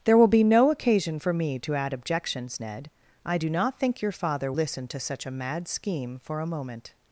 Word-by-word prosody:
"There 225 0 +8
will 230 0 +10
be 225 +1 +6
no 230 +6 +7
occasion 200 - +1
for 175 +4 -1
me 155 -6 -2
to 150 +4 -4
add 140 -1 -2
objections, 125 -3 -4
Ned. 115 +7 -10 0.3
I 175 0 0
do 160 -1 -2
not 195 +11 -1
think 255 -2 -1
your 210 -1 -1
father 150 -7 -3
listen 135 -3 -3
to 140 - -8
such 135 +1 -5
a 130 - -7
mad 130 +7 -5
scheme 130 -12 -5
for 155 0 -6
a 160 - -4
moment." 130 -8 -8
155 Hz, 220 wpm, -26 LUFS, 130-190 Hz, 0.3 s, will